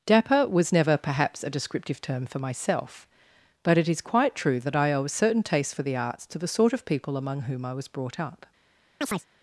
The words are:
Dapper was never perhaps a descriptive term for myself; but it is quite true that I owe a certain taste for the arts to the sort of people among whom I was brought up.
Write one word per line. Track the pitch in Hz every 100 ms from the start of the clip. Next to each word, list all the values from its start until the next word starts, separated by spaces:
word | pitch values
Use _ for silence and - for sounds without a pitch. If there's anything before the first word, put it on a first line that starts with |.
| -
Dapper | 220 - 277 262
was | 180 165
never | 175 156 147
perhaps | - 135 143 -
a | -
descriptive | 139 - 147 - 139
term | - 131
for | 131 135
myself; | 131 123 - 165 123 - - _ _ _ _ _
but | - 170
it | 165
is | 165
quite | - 233 285
true | - 156 123
that | 131
I | 147 147
owe | 139
a | 143
certain | - 220 226
taste | - 151 139
for | -
the | 139 127
arts | 120 - -
to | 165
the | 170
sort | - 226
of | 254 -
people | 143 - 139
among | 139 139
whom | 120 131 127
I |
was | 131 -
brought | 143 127 -
up. | 147 - - _ _ _ _ _ 294 196 - _